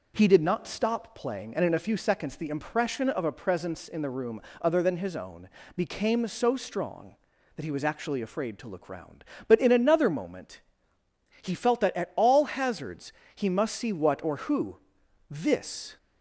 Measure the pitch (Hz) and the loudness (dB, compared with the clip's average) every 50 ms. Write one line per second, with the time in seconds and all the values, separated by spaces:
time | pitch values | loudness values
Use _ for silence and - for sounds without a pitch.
0 | _ _ _ - 214 190 196 175 151 170 208 220 - - - - 214 220 226 226 | _ _ _ 4 8 8 8 8 8 4 0 -2 -4 -10 -4 -2 -2 -2 -2 -4
1 | - - - - - 135 107 98 101 110 120 147 175 175 165 160 - 214 226 185 | -6 -14 -20 -10 -8 -6 -6 -6 -8 -6 -2 0 2 2 2 0 0 -2 -2 0
2 | - - 196 - - 139 - - 165 - 151 156 - - - 226 240 226 - - | 0 -2 -2 0 -4 -8 -8 -8 -6 -6 -6 -6 -8 -4 -2 -2 -2 0 -2 -2
3 | 262 262 - - 165 156 147 - - 196 180 165 165 175 160 - - - - 160 | -2 -2 0 0 -2 -2 -4 -2 0 0 0 0 0 -6 -6 -6 -10 -10 -8 -6
4 | 151 139 123 131 127 120 113 107 - - - - - 170 160 180 170 185 180 165 | -4 -4 -4 -4 -6 -6 -8 -10 -12 -16 -14 -2 0 2 2 4 2 2 0 0
5 | 196 196 170 131 92 95 85 85 92 95 - - - - - - 175 - - - | -6 -6 -6 -6 -8 -10 -12 -16 -18 -20 -20 -20 -20 -12 -4 -4 -4 -4 -4 -2
6 | 202 220 233 240 233 208 - - 247 240 269 247 - - - 208 156 107 - 90 | 0 0 2 0 0 -4 -4 0 0 0 0 0 -6 -8 -6 -6 -6 -6 -8 -14
7 | 98 98 - _ _ _ _ _ _ _ _ - 147 160 143 139 139 151 151 - | -18 -20 -20 _ _ _ _ _ _ _ _ -8 -6 -4 -4 -2 -2 -2 -2 -4
8 | - 165 143 127 113 - - - 139 117 104 - - 117 95 90 - - 92 90 | -6 -4 -4 -4 -4 -6 -6 -6 -6 -6 -8 -10 -12 -14 -14 -14 -12 -14 -14 -14
9 | 80 80 - - - - - - - - 226 226 269 247 247 240 240 285 320 320 | -14 -20 -20 -20 -20 -20 -20 -20 4 4 6 6 8 4 4 4 6 4 4 4
10 | 311 208 156 120 92 85 87 92 80 - - - _ _ _ _ _ _ _ _ | 4 2 2 -2 -6 -8 -12 -14 -16 -18 -20 -20 _ _ _ _ _ _ _ _
11 | _ _ _ _ _ _ _ - - 190 175 - - 240 240 233 208 180 - 175 | _ _ _ _ _ _ _ -12 -6 -6 -6 0 2 0 2 4 2 0 0 -2
12 | 175 - - - 214 247 262 294 294 - - 262 269 254 220 170 139 95 87 - | -6 -4 0 4 4 6 6 6 4 4 -2 -2 -2 -2 -2 -4 -8 -10 -10 -10
13 | - - - - - - _ - 208 196 180 190 220 220 - - - 233 202 156 | -14 -18 -20 -20 -20 -20 _ -2 0 0 2 2 0 0 -2 -4 -4 -4 -2 2
14 | 151 151 139 - - 160 147 135 - - 294 247 139 98 90 - _ _ _ _ | 2 2 2 2 -2 -4 -4 -4 -2 0 0 0 0 -2 -6 -14 _ _ _ _
15 | _ _ _ _ _ _ 147 147 175 302 254 - - - - - - - - _ | _ _ _ _ _ _ -12 -4 2 2 2 2 0 -8 -10 -10 -12 -14 -16 _
16 | _ _ _ _ | _ _ _ _